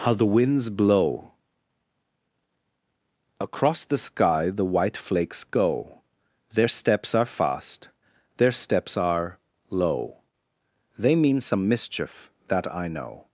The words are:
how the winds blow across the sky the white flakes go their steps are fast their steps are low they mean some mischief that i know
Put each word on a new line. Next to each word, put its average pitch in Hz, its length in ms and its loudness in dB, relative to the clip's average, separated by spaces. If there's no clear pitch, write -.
how 117 140 2
the 110 100 2
winds 120 460 2
blow 98 640 2
across - 460 -2
the 139 140 -2
sky 82 500 0
the 98 160 -2
white 90 320 0
flakes - 460 -2
go 85 580 -2
their 113 160 2
steps - 480 0
are 117 120 2
fast - 640 -6
their 123 120 4
steps - 440 -2
are 87 420 -2
low 76 520 -2
they 123 160 2
mean 143 280 2
some 98 260 0
mischief - 640 -4
that 92 260 -2
i 87 140 -6
know 64 460 -10